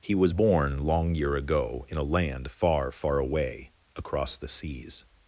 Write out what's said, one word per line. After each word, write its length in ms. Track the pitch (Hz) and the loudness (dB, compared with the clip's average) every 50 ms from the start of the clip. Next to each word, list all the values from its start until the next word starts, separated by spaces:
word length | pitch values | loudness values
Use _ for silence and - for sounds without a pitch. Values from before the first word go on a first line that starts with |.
He 140 | - - 104 | 0 0 4
was 180 | 95 95 90 | 4 4 4
born, 540 | 82 87 110 110 92 80 71 69 69 69 73 | 4 4 4 6 6 4 2 2 0 0 0
long 300 | 78 80 82 82 85 82 | 2 2 2 2 0 0
year 200 | 78 73 71 71 | 0 0 0 0
ago, 500 | 71 69 69 78 73 64 57 62 64 65 - | -2 0 0 0 0 0 -2 -6 -8 -8 -6
in 80 | 82 | -6
a 60 | 78 | -4
land 480 | 71 71 80 90 87 73 65 64 64 62 | -2 0 2 2 2 0 -4 -6 -10 -10
far, 420 | - - 90 85 80 73 67 64 | -4 0 2 2 2 2 0 -4
far 260 | - - - 73 71 69 | -6 -4 -2 0 2 2
away 540 | 67 64 73 78 71 62 58 60 62 - _ _ _ _ _ | 0 0 0 0 -2 -2 -4 -10 -16 -20 _ _ _ _ _
across 400 | - - - - 71 71 - - | -12 -8 -4 -4 -4 -2 -2 -4
the 100 | - - | -6 -4
seas. 580 | 69 - - - 80 69 64 - - - - - _ _ _ _ | -4 -4 -2 -2 -4 -10 -10 -10 -10 -10 -10 -10 _ _ _ _